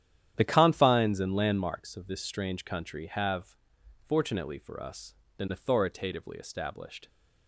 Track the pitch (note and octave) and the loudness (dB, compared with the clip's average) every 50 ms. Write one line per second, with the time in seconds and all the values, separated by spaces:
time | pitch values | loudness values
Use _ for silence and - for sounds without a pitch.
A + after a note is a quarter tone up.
0 | _ _ _ _ _ _ _ - A2 - - D#3 E3 E3 D#3+ - C#3+ B2+ B2 A#2+ | _ _ _ _ _ _ _ 2 2 6 8 8 8 8 8 6 6 6 8 6
1 | A2+ G#2+ G2+ F#2+ F#2+ F#2 F#2+ G2+ G#2 G#2+ G2+ G2 F#2 E2+ - - - - - G2+ | 4 2 2 0 0 0 0 2 2 2 2 2 0 -2 -4 -6 -12 -14 -14 -12
2 | F2+ F#2+ F#2+ - - - - G#2 G2 F#2+ F#2 F2+ - - - F2 - - - D2 | -10 -10 -10 -8 -8 -8 -6 -4 -4 -4 -4 -6 -6 -6 -6 -6 -6 -8 -10 -10
3 | D#2+ E2 - G#2 G2+ G2 F#2+ F2+ - - - _ _ _ _ _ _ - - _ | -10 -8 -6 -4 -2 -2 -2 -4 -6 -12 -20 _ _ _ _ _ _ -20 -20 _
4 | - - D3+ D#3 D3+ - A2+ F#2 D2+ C#2 C#2+ C#2 _ - D2 C2+ C2+ C2+ C2+ - | -6 0 0 0 0 0 -4 -4 -4 -6 -10 -12 _ -14 -12 -12 -12 -10 -12 -14
5 | - - _ _ _ _ _ - G2+ F#2+ F#2 - - - B2+ A2+ G2 F2+ - - | -16 -16 _ _ _ _ _ -8 -6 -6 -6 -6 -2 0 2 2 2 0 -2 -6
6 | G2 F#2 F2 E2+ - - D#2+ D#2+ - - - E2+ D#2+ C#2+ - - G1+ - - - | -8 -6 -6 -8 -10 -10 -14 -12 -14 -12 -10 -8 -8 -8 -8 -10 -16 -14 -16 -18
7 | - _ _ _ _ _ _ _ _ | -20 _ _ _ _ _ _ _ _